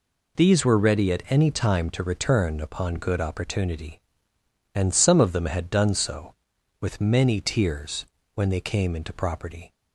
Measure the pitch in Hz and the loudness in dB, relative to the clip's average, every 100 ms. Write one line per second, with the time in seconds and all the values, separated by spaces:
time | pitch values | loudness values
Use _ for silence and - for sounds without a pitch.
0 | _ _ _ - 180 175 127 107 107 104 | _ _ _ 2 4 6 4 4 4 2
1 | 95 87 - 135 156 - 113 92 82 - | 0 -2 0 2 2 2 2 2 0 -4
2 | 92 90 - 123 85 76 76 - 90 85 | -6 -4 0 2 2 -4 -8 -6 -4 -4
3 | - 87 78 - 90 110 92 80 80 - | -4 -2 -4 -6 -6 -2 -2 -4 -10 -16
4 | _ _ _ _ _ _ _ 101 95 - | _ _ _ _ _ _ _ -2 0 2
5 | - 175 101 85 82 85 85 104 104 95 | 4 4 4 0 -2 -4 -2 0 0 0
6 | - 73 76 _ _ _ _ _ 95 - | -4 -8 -16 _ _ _ _ _ -8 -4
7 | 104 120 131 104 - - 90 73 73 - | 0 2 2 0 -2 0 0 -2 -8 -10
8 | - _ _ - 98 92 - 104 92 82 | -12 _ _ -4 -2 -2 -2 -2 -2 -4
9 | 78 - 90 82 85 80 87 _ _ | -8 -6 -4 -4 -12 -14 -20 _ _